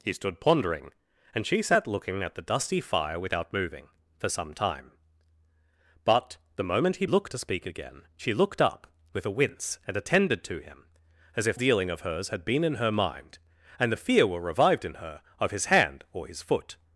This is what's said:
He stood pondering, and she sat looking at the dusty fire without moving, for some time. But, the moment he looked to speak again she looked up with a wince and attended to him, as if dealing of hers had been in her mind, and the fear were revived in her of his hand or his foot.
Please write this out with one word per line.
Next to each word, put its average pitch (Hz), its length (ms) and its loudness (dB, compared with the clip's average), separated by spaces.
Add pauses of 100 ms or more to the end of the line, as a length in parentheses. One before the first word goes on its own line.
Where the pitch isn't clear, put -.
He 98 100 -2
stood 92 260 -6
pondering, 87 520 2 (420)
and 110 120 -2
she 214 160 0
sat - 260 2
looking 98 360 -4
at 87 120 -6
the - 60 -10
dusty 127 400 -2
fire 80 380 -2
without 90 340 -4
moving, 80 340 -4 (300)
for 104 120 -2
some 78 240 -6
time. 71 380 -2 (1120)
But, - 340 4 (180)
the 101 80 -4
moment 120 340 2
he 196 100 0
looked - 260 0
to 131 100 -8
speak - 260 -4
again 69 420 -12 (100)
she 110 180 -2
looked 185 260 0
up - 280 0 (240)
with 101 120 -6
a 104 60 -2
wince - 560 -2
and 98 100 -6
attended 160 480 2
to 87 140 -8
him, 71 260 -16 (520)
as 110 100 0
if 110 120 0
dealing 117 360 2
of 85 120 -4
hers 87 280 -4
had 87 160 -6
been 139 180 0
in 151 120 -2
her 110 160 0
mind, 85 480 -4 (380)
and 117 140 2
the - 60 0
fear 226 280 4
were 87 140 -2
revived 113 460 2
in 80 100 -8
her 80 260 -12 (180)
of 101 120 0
his 101 140 -4
hand 92 460 2
or 85 160 -8
his - 140 -14
foot. - 340 -2 (200)